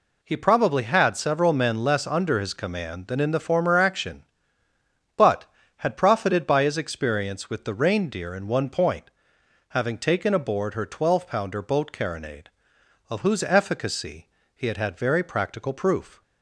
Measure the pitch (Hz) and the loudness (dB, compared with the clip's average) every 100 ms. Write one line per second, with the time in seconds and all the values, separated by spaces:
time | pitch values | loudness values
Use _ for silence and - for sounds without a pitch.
0 | _ _ _ 151 - 233 208 139 113 180 | _ _ _ 0 4 6 4 2 2 4
1 | 131 - 151 151 175 143 123 110 127 143 | 4 2 -2 2 2 4 2 2 0 0
2 | - 156 185 113 98 - 92 87 82 87 | 0 -2 0 0 -2 -6 -6 -6 -6 -8
3 | 92 131 147 156 - 165 175 175 185 185 | -6 -2 0 -2 0 0 2 4 2 0
4 | 90 71 _ _ _ _ _ _ _ _ | -8 -10 _ _ _ _ _ _ _ _
5 | _ - 202 98 - _ _ _ 147 - | _ 4 6 6 -8 _ _ _ -8 2
6 | 190 220 - 180 151 139 143 151 147 - | 4 4 2 0 2 2 2 -2 -8 -4
7 | 131 107 98 98 - 110 - 101 156 214 | 0 0 -2 -8 -8 -8 -6 0 2 2
8 | 170 104 85 92 98 127 135 - 175 85 | -2 -6 -8 -8 -2 -2 0 0 0 0
9 | _ _ _ _ _ _ _ 127 120 110 | _ _ _ _ _ _ _ -2 -2 -2
10 | - 180 214 190 127 101 104 113 101 - | 0 0 2 0 0 -2 -2 -4 -8 -2
11 | 160 180 - 113 98 104 98 143 151 - | 0 0 -2 -6 -4 -8 -2 -2 -2 -4
12 | 101 82 78 73 - _ _ _ _ _ | -4 -4 -10 -14 -20 _ _ _ _ _
13 | _ 110 190 214 147 190 - 165 104 - | _ -2 0 0 2 2 2 -6 -4 -6
14 | 82 80 _ _ _ _ 123 101 107 90 | -10 -14 _ _ _ _ -6 -2 -4 -2
15 | 127 160 180 110 98 - - 139 185 135 | -2 -2 -2 -4 -4 -6 -8 -2 0 0
16 | - - _ _ | -4 -20 _ _